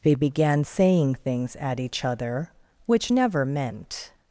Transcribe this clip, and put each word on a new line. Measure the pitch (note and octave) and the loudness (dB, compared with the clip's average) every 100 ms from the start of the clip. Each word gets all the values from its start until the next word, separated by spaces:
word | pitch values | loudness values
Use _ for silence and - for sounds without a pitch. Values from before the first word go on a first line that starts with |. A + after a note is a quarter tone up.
They | D#3 | 4
began | C#3 D3 D3 D#3 D3 | 2 2 2 2 2
saying | D3 - F#3 F3+ C#3 B2+ | 0 2 4 6 2 0
things | C3+ B2 B2 - | -4 -4 -6 -6
at | C#3 B2+ | -6 -4
each | B2+ - | -6 -4
other | C3 A#2+ A#2+ B2 E3 _ _ _ - | -4 -4 -4 -4 -6 _ _ _ 0
which | A#3 - | 0 2
never | B3 B3 E3 | 0 2 0
meant. | C3+ C#3+ B2+ G#2+ - - - _ _ | 0 -2 -4 -8 -14 -14 -16 _ _